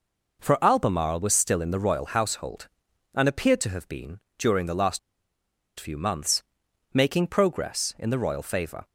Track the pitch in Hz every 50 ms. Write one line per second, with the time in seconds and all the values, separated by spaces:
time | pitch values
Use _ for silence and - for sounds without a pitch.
0 | _ _ _ _ _ _ _ _ - - 143 - - 196 254 254 - 113 92 85
1 | 80 78 85 85 92 104 - - - - 101 85 82 85 90 98 101 101 85 67
2 | 73 - - 113 110 104 - - - 65 - - - _ _ _ _ _ _ _
3 | _ _ _ - 135 139 139 - - 262 254 254 - 104 92 90 - _ 76 67
4 | - 67 87 - _ _ _ - - 117 101 95 87 85 85 92 98 95 - -
5 | _ _ _ _ _ _ _ _ _ _ _ _ _ _ _ - - 80 76 73
6 | 82 104 95 73 73 - - - _ _ _ _ _ _ _ _ _ _ - 131
7 | 135 143 - 175 175 - - - 202 185 - - 73 - - - - - - -
8 | - 110 131 131 110 82 69 71 - - - 92 85 76 - - - _